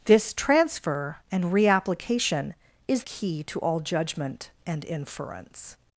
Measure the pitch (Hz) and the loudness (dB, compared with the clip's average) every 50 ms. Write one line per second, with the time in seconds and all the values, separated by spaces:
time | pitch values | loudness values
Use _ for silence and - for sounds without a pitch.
0 | _ - 214 220 - - - - - - 277 320 330 311 - - - 165 143 143 | _ 8 6 6 6 -2 -8 -4 2 4 4 4 4 2 -2 -6 -4 -4 -2 -2
1 | 143 143 151 - _ _ 190 190 175 170 185 202 214 208 196 190 - 196 180 175 | -4 -6 -8 -12 _ _ -2 0 0 2 4 4 6 6 6 4 2 -2 -4 -4
2 | - - 240 240 - - 170 143 - - 170 _ _ _ _ _ _ - 269 240 | -2 -4 -2 -2 0 0 -2 -2 -4 -6 -10 _ _ _ _ _ _ -2 -2 -2
3 | - - - - 214 190 160 151 151 - - - - 165 165 165 156 - 180 156 | -2 -8 -10 -6 -4 -4 -4 -4 -6 -8 -8 -4 -2 -2 -2 -2 -4 -2 -2 -2
4 | 165 160 - 165 143 135 - - - - _ _ _ 175 165 151 143 - 165 151 | -2 -2 -4 -4 -6 -6 -6 -10 -16 -20 _ _ _ -6 -6 -6 -6 -6 -8 -8
5 | 143 - - - 147 - 95 92 - - - - - - - _ _ _ _ | -8 -10 -10 -10 -10 -10 -10 -12 -14 -16 -20 -20 -20 -20 -20 _ _ _ _